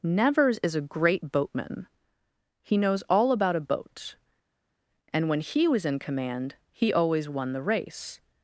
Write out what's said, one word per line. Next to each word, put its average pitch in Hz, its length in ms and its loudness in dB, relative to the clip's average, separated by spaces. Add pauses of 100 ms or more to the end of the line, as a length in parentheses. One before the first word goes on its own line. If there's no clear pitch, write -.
"Nevers 240 600 4
is 165 100 0
a 156 80 0
great 160 500 0
boatman. 143 540 -2 (760)
He - 120 0
knows 196 280 2
all 226 280 4
about 196 240 2
a 160 60 -2
boat, - 540 -6 (1000)
and 160 160 0
when 151 120 0
he 311 260 0
was 214 180 0
in 139 140 -2
command 131 560 -6 (160)
he 220 200 0
always 160 380 0
won 131 220 -4
the 135 100 -4
race." - 580 -6 (240)